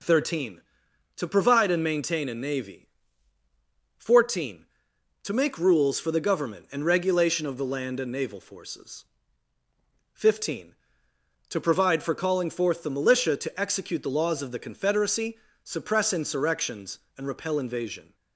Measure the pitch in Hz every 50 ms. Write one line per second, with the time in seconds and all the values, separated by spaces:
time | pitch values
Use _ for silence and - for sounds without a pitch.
0 | - - 170 156 - - 170 156 139 110 92 82 _ _ _ _ _ _ _ _
1 | _ _ _ - - 160 - 202 170 247 247 233 214 185 180 165 160 160 156 151
2 | 139 - 175 156 147 131 117 117 131 143 147 135 110 98 90 92 _ _ _ _
3 | _ _ _ _ _ _ _ _ _ _ _ _ _ _ _ _ _ _ _ _
4 | - - 240 240 233 240 - 185 151 117 92 78 - _ _ _ _ _ _ _
5 | _ _ _ _ _ - 202 240 277 294 - - 170 185 175 156 143 139 131 -
6 | - 165 156 165 147 208 196 151 147 117 104 90 - _ 139 139 147 165 175 185
7 | 175 190 175 175 175 170 165 - 156 143 131 123 139 127 135 135 127 127 127 127
8 | 131 123 123 139 135 123 107 92 - - 101 90 85 - - - - - - -
9 | - _ _ _ _ _ _ _ _ _ _ _ _ _ _ _ _ _ _ _
10 | _ _ _ _ - 214 208 214 - - 135 98 87 82 85 _ _ _ _ _
11 | _ _ _ _ _ _ _ _ _ _ - 165 - 165 156 165 190 185 165 160
12 | - 170 147 - 180 185 185 185 180 165 - - 180 180 165 - - 151 135 139
13 | 151 220 254 240 - 170 147 139 - 160 - - 202 196 - - - - 175 143
14 | - 143 131 147 160 170 165 135 139 127 120 117 - 123 104 _ - 196 208 208
15 | 208 196 - 226 226 226 226 _ _ _ _ _ _ - - 165 - - 214 214
16 | 202 - 196 165 151 - - 135 139 160 160 151 - - 117 104 98 92 - -
17 | _ _ _ - 139 139 135 - - 160 156 147 131 117 120 120 120 104 92 92
18 | 80 82 _ _ _ _ _